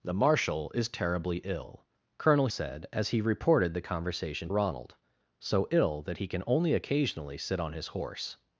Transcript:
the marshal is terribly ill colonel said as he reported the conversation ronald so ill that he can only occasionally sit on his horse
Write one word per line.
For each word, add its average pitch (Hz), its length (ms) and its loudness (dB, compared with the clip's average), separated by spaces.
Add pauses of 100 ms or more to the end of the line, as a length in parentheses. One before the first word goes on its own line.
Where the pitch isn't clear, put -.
the 90 100 -2
marshal 95 600 2
is 117 160 -2
terribly 87 540 -2
ill 85 420 -6 (320)
colonel 143 300 4
said 76 460 -6
as - 180 0
he 113 100 2
reported 107 540 4
the 87 60 -2
conversation 85 680 -4
ronald 95 460 -2 (440)
so - 300 0
ill 82 320 2
that 90 160 -6
he 98 120 -4
can 92 180 -2
only 151 280 2
occasionally 85 640 -2
sit 87 220 -2
on 78 120 -2
his 78 160 -6
horse - 480 -6 (240)